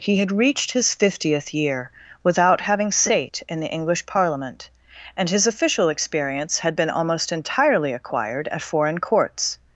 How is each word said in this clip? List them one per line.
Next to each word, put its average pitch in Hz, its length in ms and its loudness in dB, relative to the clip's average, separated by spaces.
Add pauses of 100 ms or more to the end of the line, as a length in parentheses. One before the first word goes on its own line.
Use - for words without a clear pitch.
He 202 160 2
had 196 140 0
reached 240 400 2
his 240 240 0
fiftieth 156 580 0
year 139 380 -2 (320)
without 180 380 4
having 208 300 0
sate - 560 0
in 165 120 -4
the 156 100 -4
English 160 380 -2
Parliament; 147 640 -2 (440)
and 185 140 0
his 202 160 2
official 226 440 2
experience 147 680 -2
had 160 180 0
been 160 140 0
almost 165 420 -2
entirely 170 640 0
acquired 123 540 -4
at - 160 -6
foreign 156 340 0
courts. - 600 0 (160)